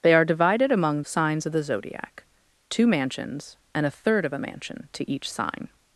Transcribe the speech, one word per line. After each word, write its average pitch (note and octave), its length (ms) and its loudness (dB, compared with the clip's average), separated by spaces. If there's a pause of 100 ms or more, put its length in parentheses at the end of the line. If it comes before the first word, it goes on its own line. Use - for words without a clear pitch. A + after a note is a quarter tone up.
They E3 120 6
are D#3+ 120 6
divided F3+ 460 2
among D#3 340 2
Signs D#3 400 0
of D3+ 60 -4
the D#3+ 100 0
Zodiac, - 640 -8 (440)
two A#3 180 2
Mansions C#3+ 680 -2 (180)
and D3+ 120 0
a C#3 40 0
third A3 340 0
of C3 80 -4
a - 60 -8
Mansion - 540 -12
to - 180 -8
each - 200 -6
Sign. - 380 -6 (260)